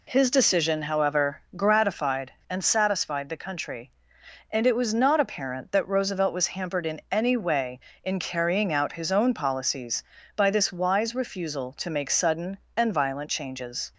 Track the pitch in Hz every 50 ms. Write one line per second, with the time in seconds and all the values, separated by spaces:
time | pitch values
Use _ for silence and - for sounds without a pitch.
0 | _ - - 262 269 247 - 277 - - 196 170 151 156 156 156 151 147 156 151
1 | 151 147 147 147 143 143 143 - - _ - 175 196 208 214 220 220 202 - -
2 | 156 139 135 135 135 - - _ _ _ 185 190 - - - 220 214 208 202 -
3 | - - 147 139 139 139 160 - - 185 185 165 - - 135 117 123 - _ _
4 | _ _ _ _ - - - - - _ - 220 226 254 220 240 247 214 214 226
5 | 254 277 302 311 262 - - - 139 131 127 131 - - - 202 - 185 196 196
6 | 196 196 202 185 190 185 131 180 - - - 185 190 175 185 180 160 160 156 -
7 | _ _ 196 214 233 247 254 233 185 175 151 139 131 123 127 127 - - - _
8 | _ 185 190 185 - - - 170 170 170 180 202 214 185 156 147 147 - - 165
9 | 165 160 190 202 233 254 226 - 151 135 131 131 131 - - 135 123 120 113 -
10 | - _ - - - - _ - 202 196 196 214 202 - 185 170 180 180 190 208
11 | 226 220 226 254 247 - - 190 170 156 143 143 127 127 135 - - 175 160 147
12 | 139 - - - - 165 160 160 170 185 196 - _ _ _ - 233 226 180 156
13 | 139 135 135 139 147 - - - 147 131 131 127 127 123 123 - - - _